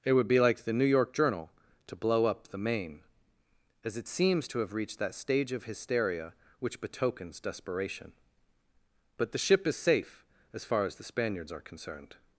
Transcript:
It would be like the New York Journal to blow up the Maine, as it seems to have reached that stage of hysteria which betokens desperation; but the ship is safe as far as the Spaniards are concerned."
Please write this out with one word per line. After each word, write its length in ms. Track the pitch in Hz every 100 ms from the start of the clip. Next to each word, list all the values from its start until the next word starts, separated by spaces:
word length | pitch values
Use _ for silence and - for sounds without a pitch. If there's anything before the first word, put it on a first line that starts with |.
It 100 | 131
would 140 | 131 113
be 120 | 127
like 240 | 123 113
the 100 | -
New 120 | 113
York 280 | 139 135 123
Journal 380 | - 147 92 80 _ _ _ -
to 80 |
blow 300 | 87 110 113
up 220 | 113 101 -
the 100 | 98
Maine, 440 | 107 113 85 78 _ _ _ _ _ _ _ _
as 140 | 113 107
it 120 | 110
seems 400 | - 185 175 -
to 120 | 123
have 140 | 101
reached 240 | 107 107 -
that 160 | 98
stage 380 | - - 135 131
of 120 | 123
hysteria 680 | - 104 - 120 104 85 80 _ _ _
which 200 | 123 -
betokens 600 | 107 - 127 - 87 -
desperation; 760 | 101 - - 90 98 - - _ _ _ _ _ _ _ _ _ _ -
but 140 | 113
the 60 | 127
ship 300 | - 196 170
is 80 | -
safe 480 | 175 135 - - _ _ _
as 100 | 110
far 220 | - 110 95
as 100 | -
the 80 |
Spaniards 480 | 110 - 113 92 78
are 80 | 80
concerned." 560 | - 82 - 76 71 - _